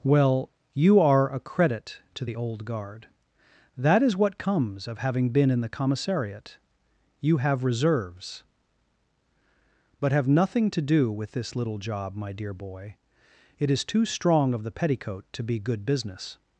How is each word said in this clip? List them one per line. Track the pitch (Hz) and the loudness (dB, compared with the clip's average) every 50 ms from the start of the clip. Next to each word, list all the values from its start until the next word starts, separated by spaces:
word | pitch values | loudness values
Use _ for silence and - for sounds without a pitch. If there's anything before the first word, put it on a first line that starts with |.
| - | 2
Well, | 135 143 147 143 131 131 131 131 _ _ _ _ _ _ | 4 4 4 4 4 2 0 -2 _ _ _ _ _ _
you | 139 151 190 208 202 | 2 4 6 8 8
are | 165 147 139 135 135 131 | 8 6 6 4 4 2
a | 135 127 | -2 -8
credit | _ - - - 175 147 117 110 _ - - - _ _ _ | _ -6 0 2 2 2 2 -4 _ -16 -20 -20 _ _ _
to | - 131 | -8 -8
the | 113 113 | -6 -6
old | 117 120 117 113 107 110 | -6 -6 -6 -6 -8 -8
Guard. | 113 117 110 101 98 104 113 107 _ _ _ _ _ _ _ _ _ _ _ _ _ _ | -6 -6 -6 -6 -8 -12 -16 -20 _ _ _ _ _ _ _ _ _ _ _ _ _ _
That | 123 123 147 175 226 277 | 0 2 4 4 6 4
is | 254 190 | 2 2
what | 185 208 202 196 | 2 0 0 0
comes | - - 196 202 170 123 104 98 98 - | -2 -2 0 2 2 0 0 -4 -10 -10
of | 120 113 113 | -12 -10 -4
having | 131 131 120 127 127 123 | -4 -2 0 2 0 2
been | 117 143 143 131 | 4 4 4 4
in | 131 123 | 2 0
the | 117 110 | -2 -4
Commissariat; | - - 139 131 139 131 - - 190 160 117 101 98 110 _ - - _ _ _ _ _ _ _ _ _ _ _ _ _ | -6 -2 0 0 0 -2 -2 -4 -2 -2 -4 -6 -8 -12 _ -20 -20 _ _ _ _ _ _ _ _ _ _ _ _ _
you | - 147 165 | 0 2 2
have | 139 123 147 139 127 127 | 2 2 0 0 0 0
reserves! | 127 120 113 139 165 160 123 98 90 90 92 - - - - _ _ _ _ _ _ _ _ _ _ _ _ _ _ _ _ _ _ _ _ _ _ _ _ _ _ _ _ _ _ _ _ | 0 0 2 2 2 2 0 -2 -6 -12 -16 -18 -18 -18 -18 _ _ _ _ _ _ _ _ _ _ _ _ _ _ _ _ _ _ _ _ _ _ _ _ _ _ _ _ _ _ _ _
But | 139 139 | -2 2
have | 135 147 127 | 2 2 4
nothing | 131 143 160 190 - - 247 220 202 | 4 4 4 4 2 0 0 0 0
to | - 175 | 0 -2
do | 147 131 160 156 131 110 | 0 2 2 2 2 2
with | 104 104 107 - | -2 -6 -8 -6
this | - 135 113 - - | -6 -6 -6 -4 -6
little | 123 120 113 107 104 | -4 -4 -4 -6 -6
job, | 98 113 107 101 98 98 95 | -6 -6 -6 -4 -6 -6 -6
my | 104 101 101 | -8 -8 -8
dear | 98 98 107 104 95 | -8 -8 -8 -8 -8
boy; | 90 98 98 95 92 98 104 101 _ _ _ _ _ _ _ _ _ _ _ _ _ | -10 -12 -12 -12 -12 -14 -16 -18 _ _ _ _ _ _ _ _ _ _ _ _ _
it | 147 139 | 0 0
is | 139 127 - | 0 -2 -2
too | - - 220 226 | 0 0 0 0
strong | - - - - 175 165 156 139 131 | 0 -4 -2 2 4 4 4 4 2
of | 123 110 107 | 0 -2 -6
the | 113 | -8
petticoat | - - 175 156 135 - - - 98 95 - _ | -6 -2 -2 -2 -2 -2 -4 -8 -8 -10 -12 _
to | - - | -10 -8
be | 117 110 120 110 | -4 -4 -4 -4
good | 98 127 117 104 101 | -2 -4 -4 -4 -2
business." | 120 143 135 - 104 92 - - - - _ _ _ _ | -4 -4 -2 -4 -8 -12 -12 -16 -18 -18 _ _ _ _